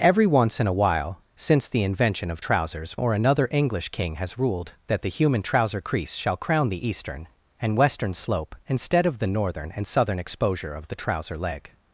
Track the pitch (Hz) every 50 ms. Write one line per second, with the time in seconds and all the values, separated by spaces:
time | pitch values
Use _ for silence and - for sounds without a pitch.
0 | 175 175 185 214 220 196 147 135 117 113 - - 113 101 90 95 101 95 85 80
1 | 71 78 92 - _ _ _ - - - 156 143 - - - 120 101 95 95 90
2 | 123 113 95 - - 87 82 78 - - 117 90 80 82 - 80 80 - - -
3 | 123 120 110 101 110 131 143 143 135 - - 147 147 131 113 90 - - - -
4 | 98 82 78 73 92 87 - 120 131 123 92 87 87 - - _ _ - 113 98
5 | - 98 - - 151 151 131 110 95 - - 127 117 104 104 98 - - - 104
6 | 76 - - - - 107 92 - - - 160 156 143 113 92 85 - 117 104 -
7 | - - 67 69 85 - _ _ _ _ _ _ - 110 107 113 139 143 - -
8 | - 98 90 - - - 107 82 78 _ - - _ - 135 127 - - - 175
9 | 175 180 135 104 117 95 98 107 104 92 85 - 73 78 - 107 101 - - 139
10 | 117 98 98 90 87 - - - 120 104 92 - - 76 71 78 78 - - -
11 | - - 92 80 76 - 85 76 90 87 76 71 _ - _ _ _ _